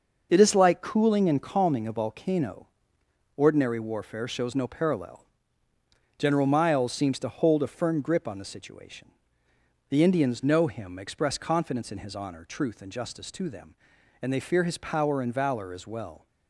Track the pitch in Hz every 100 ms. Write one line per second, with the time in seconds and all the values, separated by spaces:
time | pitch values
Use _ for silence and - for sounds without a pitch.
0 | _ _ _ 180 208 196 185 170 - 220
1 | 226 208 185 139 - 196 180 127 110 113
2 | 110 - - 185 117 90 - _ _ _
3 | _ _ _ - 147 151 127 117 110 107
4 | 98 110 123 - 123 135 123 - 160 117
5 | 85 60 _ _ _ _ _ _ _ _
6 | _ _ 143 143 139 147 170 143 123 -
7 | 143 127 120 - 165 156 139 - 170 160
8 | 135 165 - 98 98 104 - - - -
9 | _ _ _ _ _ _ _ _ _ 143
10 | 175 185 131 117 135 156 165 113 92 90
11 | 101 - 147 - - 165 160 123 - 101
12 | 98 98 98 82 90 - 139 - 95 123
13 | 113 - 95 - 180 92 80 _ _ _
14 | _ _ 123 135 - 175 175 - - 160
15 | 147 139 120 120 139 120 92 90 104 113
16 | 95 76 _ _